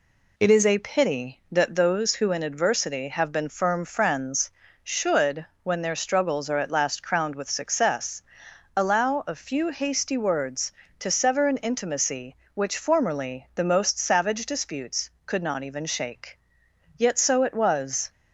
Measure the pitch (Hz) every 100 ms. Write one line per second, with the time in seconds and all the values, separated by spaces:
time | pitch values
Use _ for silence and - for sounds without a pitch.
0 | _ _ _ _ 208 214 208 202 - -
1 | 247 131 127 - _ 175 170 165 175 190
2 | 220 - 208 175 156 143 180 233 160 139
3 | 139 170 156 151 151 - 180 175 170 -
4 | 202 139 131 135 - _ _ _ - -
5 | 349 285 143 147 160 _ 185 175 165 160
6 | - 190 185 147 143 147 143 156 143 -
7 | - 175 156 139 139 - - - 226 120
8 | - - _ - - - _ - 196 214
9 | 254 285 - 160 - 269 330 269 285 269
10 | - 262 208 160 131 127 - - - _
11 | 190 - 254 262 285 269 226 247 185 143
12 | - 135 127 _ _ - 202 - - 320
13 | 214 147 131 127 - - 175 175 208 -
14 | - 185 180 220 233 285 - 147 120 -
15 | - _ - 196 165 139 135 143 160 -
16 | 123 - - - _ _ _ _ _ -
17 | 240 - - 254 262 220 214 151 135 135
18 | - _ _